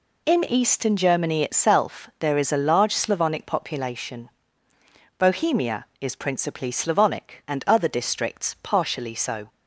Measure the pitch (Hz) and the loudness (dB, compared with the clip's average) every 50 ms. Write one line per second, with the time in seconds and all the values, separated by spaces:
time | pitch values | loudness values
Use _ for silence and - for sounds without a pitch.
0 | _ _ _ _ _ - 349 349 339 - 233 254 247 - - - - 220 208 185 | _ _ _ _ _ 2 2 2 2 2 2 2 2 2 0 0 0 0 2 4
1 | 185 180 175 170 170 160 160 156 147 - - - - 220 196 151 117 - - - | 4 4 4 4 2 0 0 0 0 0 -2 0 4 4 4 4 2 0 -8 -16
2 | - - _ _ 160 151 147 147 143 - 151 143 143 151 160 185 208 214 - - | -20 -20 _ _ -2 0 2 0 0 0 0 0 2 2 4 4 4 2 0 -4
3 | - - 208 170 165 160 156 - _ - - - - - 160 139 131 127 123 - | -2 -2 0 0 0 -2 -2 -6 _ -4 -4 -4 -4 -6 -6 -6 -4 -6 -6 -8
4 | - - 131 117 120 - _ _ _ _ _ _ _ _ _ _ _ _ _ _ | -10 -10 -12 -12 -14 -16 _ _ _ _ _ _ _ _ _ _ _ _ _ _
5 | _ _ _ _ 185 185 185 - 320 330 302 185 127 117 110 104 - _ _ _ | _ _ _ _ 2 2 4 2 -2 0 0 0 0 0 -2 -4 -6 _ _ _
6 | 139 131 - _ - 143 135 - - 147 - - 135 123 120 - - 165 160 180 | -6 -6 -6 _ -6 -6 -4 -4 -6 -8 -6 -6 -6 -6 -4 -4 -4 0 2 4
7 | 214 202 190 - _ - - - _ - 147 139 - - 196 202 175 156 - 123 | 4 4 2 -4 _ -16 -20 -20 _ -6 -6 -2 2 2 2 4 2 0 -2 -2
8 | - - - - 117 107 - - - - - _ - - - 185 160 - - - | -4 -4 -4 -4 -4 -6 -6 -8 -10 -10 -10 _ -4 0 0 0 0 0 -6 -6
9 | 120 117 113 - - - 117 107 107 120 _ _ _ | -6 -8 -6 -6 -6 -6 -6 -6 -8 -14 _ _ _